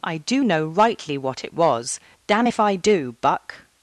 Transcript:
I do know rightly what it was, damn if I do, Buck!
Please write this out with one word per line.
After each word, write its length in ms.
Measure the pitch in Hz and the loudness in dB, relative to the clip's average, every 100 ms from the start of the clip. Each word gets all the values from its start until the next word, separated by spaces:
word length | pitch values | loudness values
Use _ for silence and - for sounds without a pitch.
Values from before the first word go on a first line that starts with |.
I 140 | 190 160 | -6 -8
do 280 | - 262 | -2 0
know 220 | 254 160 156 | 2 0 0
rightly 500 | 165 226 - - 139 | 2 2 2 -6 -4
what 260 | 131 127 | -4 -6
it 100 | - | -10
was, 460 | 127 165 117 123 - _ _ - | 0 2 2 -4 -12 _ _ -2
damn 220 | 202 | 0
if 160 | 240 - | 2 2
I 160 | 208 196 | 0 2
do, 400 | 208 196 127 117 | 2 2 0 -2
Buck! 440 | 135 175 - - _ _ | 0 0 -6 -20 _ _